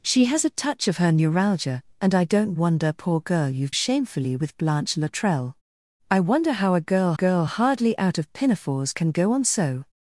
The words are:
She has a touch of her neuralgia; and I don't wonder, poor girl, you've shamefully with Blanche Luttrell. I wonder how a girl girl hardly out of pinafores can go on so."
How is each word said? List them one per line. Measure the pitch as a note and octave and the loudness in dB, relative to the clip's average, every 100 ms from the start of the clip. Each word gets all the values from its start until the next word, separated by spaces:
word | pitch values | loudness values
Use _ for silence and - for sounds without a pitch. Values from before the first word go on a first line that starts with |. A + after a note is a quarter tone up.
She | - B3+ | 2 2
has | B3 D#4 | 4 2
a | D#4+ | -2
touch | - C#4+ - - | -2 -4 -2 -4
of | E3 | 2
her | E3+ | 2
neuralgia; | D#3+ D#3+ E3+ G3+ F3+ C3+ B2+ - _ | 4 2 2 0 0 -4 -8 -12 _
and | F#3+ | 0
I | F#3 | 2
don't | F3 G#3 G#3+ | 2 0 0
wonder, | E3 E3+ D#3+ D#3 | 0 0 2 0
poor | D3+ F3+ E3 | -2 -2 -2
girl, | - F3 C#3 | 0 -2 -2
you've | C3 C3+ | -2 -4
shamefully | - - C4+ B3+ - B2+ B2+ | -4 -2 -2 -2 -4 -4 -4
with | D3+ - | -6 -2
Blanche | D#3+ D3 - E3+ | -2 0 -2 -4
Luttrell. | D3+ - G#3+ D3 B2+ - _ _ _ _ _ | -4 -2 -2 -2 -4 -10 _ _ _ _ _
I | G3 | 0
wonder | F3+ C#4 E4 | 2 2 0
how | A3 G3 | 0 2
a | F3+ | 0
girl | D#3+ F#3+ F#3 | 2 0 2
girl | D#3+ F#3 F3+ | 2 2 2
hardly | D#3 - B3 C4+ A#3 - | 0 0 0 2 0 0
out | F#3 E3 | 0 -2
of | D3+ | -6
pinafores | - C#4 G3+ - C3+ C3+ | -2 0 0 -2 -4 -4
can | - D#3+ | -2 -2
go | D#3 F#3+ | 2 2
on | C4 | 2
so." | B3+ - D3+ B2+ - _ | 0 0 -2 -4 -10 _